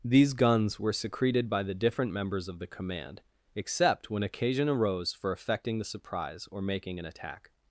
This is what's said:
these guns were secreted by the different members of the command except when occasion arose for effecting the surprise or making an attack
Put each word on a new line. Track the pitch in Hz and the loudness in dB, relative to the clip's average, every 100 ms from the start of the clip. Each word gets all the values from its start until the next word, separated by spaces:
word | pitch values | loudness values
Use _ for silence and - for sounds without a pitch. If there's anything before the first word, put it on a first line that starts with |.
these | 120 131 143 | 6 6 6
guns | 127 123 113 107 - | 6 6 6 2 0
were | 107 | -2
secreted | 104 110 - 127 123 117 | -2 -6 0 2 2 0
by | 101 | -2
the | 98 | -2
different | 92 113 - 123 | 0 0 2 -2
members | 95 98 95 90 | -2 -2 -2 -4
of | 87 | -10
the | |
command | 85 - 92 87 69 71 _ _ _ | -12 -6 -6 -6 -8 -14 _ _ _
except | 107 - - 170 - - | -10 -8 2 2 2 -2
when | 104 | -2
occasion | 101 - 123 131 147 | -2 0 0 2 0
arose | 135 107 90 87 | 2 2 0 -4
for | - 95 | -4 -4
effecting | 90 - 107 120 110 | -4 -2 -2 -2 -4
the | |
surprise | 104 104 - 90 76 87 - | -4 -10 -8 -6 -6 -10 -12
or | 101 | -4
making | 98 98 95 87 | -2 -2 -4 -8
an | |
attack | 82 - 76 - - _ _ | -10 -10 -12 -12 -18 _ _